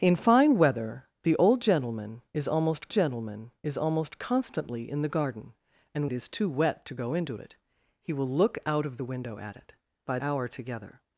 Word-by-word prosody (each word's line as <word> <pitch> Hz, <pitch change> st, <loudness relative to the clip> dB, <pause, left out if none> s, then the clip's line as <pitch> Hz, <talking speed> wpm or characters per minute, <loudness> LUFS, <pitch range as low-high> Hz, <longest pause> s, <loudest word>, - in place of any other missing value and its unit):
In 180 Hz, -1 st, +6 dB
fine 250 Hz, -, +7 dB
weather 130 Hz, -, +2 dB, 0.2 s
the 160 Hz, -1 st, +4 dB
old 230 Hz, +10 st, +6 dB
gentleman 120 Hz, -, 0 dB
is 150 Hz, -2 st, -2 dB
almost 160 Hz, 0 st, 0 dB
gentleman 115 Hz, -, -1 dB
is 150 Hz, -2 st, -4 dB
almost 160 Hz, 0 st, -1 dB
constantly 155 Hz, -, -3 dB
in 145 Hz, +1 st, -2 dB
the 150 Hz, 0 st, -2 dB
garden; 130 Hz, -8 st, -3 dB, 0.4 s
and 145 Hz, -1 st, -1 dB
it 140 Hz, -, -3 dB
is 125 Hz, -2 st, -6 dB
too 210 Hz, -3 st, -1 dB
wet 155 Hz, +2 st, 0 dB
to 135 Hz, -, -9 dB
go 125 Hz, +4 st, -4 dB
into 165 Hz, -9 st, -2 dB
it, -, -, -16 dB, 0.4 s
he 165 Hz, -, -5 dB
will 135 Hz, -2 st, -2 dB
look 180 Hz, -, +2 dB
out 150 Hz, 0 st, 0 dB
of 130 Hz, -5 st, -7 dB
the 130 Hz, -1 st, -6 dB
window 125 Hz, -4 st, -7 dB
at 105 Hz, -2 st, -10 dB
it, -, -, -22 dB, 0.3 s
by 130 Hz, -1 st, -2 dB
hour 140 Hz, -2 st, -1 dB
together. 120 Hz, -4 st, -10 dB
145 Hz, 195 wpm, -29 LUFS, 120-160 Hz, 0.4 s, fine